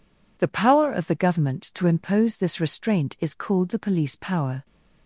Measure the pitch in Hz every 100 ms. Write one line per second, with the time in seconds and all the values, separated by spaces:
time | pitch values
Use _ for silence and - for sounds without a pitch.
0 | _ _ _ _ 170 - 220 285 302 160
1 | 165 160 180 170 143 131 - - 175 165
2 | - 208 226 - 180 - 160 - 226 196
3 | 139 - 160 - - 190 180 - 208 180
4 | 143 - - 180 135 131 - _ _ _